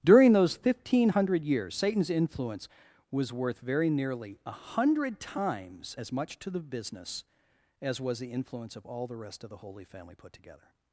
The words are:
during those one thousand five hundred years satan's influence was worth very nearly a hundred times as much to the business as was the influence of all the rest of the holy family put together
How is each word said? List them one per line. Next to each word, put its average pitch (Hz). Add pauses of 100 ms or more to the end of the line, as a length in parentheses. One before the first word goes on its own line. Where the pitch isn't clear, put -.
during 233
those 190
one 247
thousand 240
five 196
hundred 185
years 127
satan's 202
influence 147 (420)
was 127
worth 123
very 143
nearly 131
a -
hundred 269
times 98
as 120
much 139
to 196
the 180
business 113 (560)
as 135
was 127
the 123
influence 120
of 107
all 123
the 123
rest 107
of 104
the 104
holy 98
family 87
put -
together 85 (180)